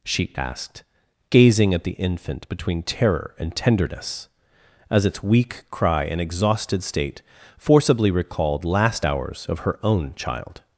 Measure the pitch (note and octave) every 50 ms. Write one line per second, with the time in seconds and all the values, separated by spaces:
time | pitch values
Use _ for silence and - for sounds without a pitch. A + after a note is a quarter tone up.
0 | _ - - - F#2 - - C#2 C2 B1+ B1+ - - - _ - _ _ _ _
1 | _ _ _ _ _ _ - B2 B2 B2 G#2+ G#2+ G#2+ G2 F2+ E2+ - F#2 E2+ -
2 | F#2+ F2+ F2+ E2+ - - C#2+ B1 - _ F2+ - - - F2 E2 E2 - - -
3 | B2+ G#2+ E2+ C#2+ - - _ - - E2+ - - - B2+ A#2 G2 E2+ C#2 - -
4 | - - - - - _ _ _ _ _ _ _ _ _ _ _ _ _ A2 G#2+
5 | G2 F#2+ - - - G2 A2 A#2+ A#2+ - - - _ _ - - - F2 E2 D2+
6 | D2 D#2 D#2+ E2+ F2 D#2+ F2 F2 G#2 G#2 G#2+ G#2+ - - G2+ F#2 - - - D#2
7 | C#2+ C#2 - - _ _ _ - - - _ _ - - D3+ D3+ C#3+ - C3 A2+
8 | A2 G2+ F2 F2+ E2+ - - - D#2+ D2+ D2 C#2+ - E2 F2+ G2+ A2 A2+ - -
9 | - D2 C#2+ C2+ B1+ - - - - - E2+ - - G2 - - - G#2 A2 F#2
10 | D2+ C2+ - - - D2 B1 - G1+ - - - _ _ _